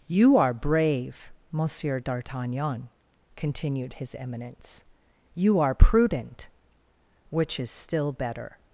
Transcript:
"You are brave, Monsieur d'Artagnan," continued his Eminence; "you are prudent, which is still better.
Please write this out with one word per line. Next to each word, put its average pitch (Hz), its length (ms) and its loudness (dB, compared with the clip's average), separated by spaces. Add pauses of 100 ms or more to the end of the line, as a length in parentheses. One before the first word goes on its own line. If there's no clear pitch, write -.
"You 233 300 6
are 131 160 4
brave, 143 760 0 (200)
Monsieur 156 480 -2
d'Artagnan," 123 880 -6 (460)
continued 139 580 -6
his - 220 -12
Eminence; 120 680 -12 (500)
"you 196 260 2
are 139 140 2
prudent, 156 800 4 (800)
which 156 300 -2
is 123 120 -6
still 147 400 -4
better. 117 480 -10 (160)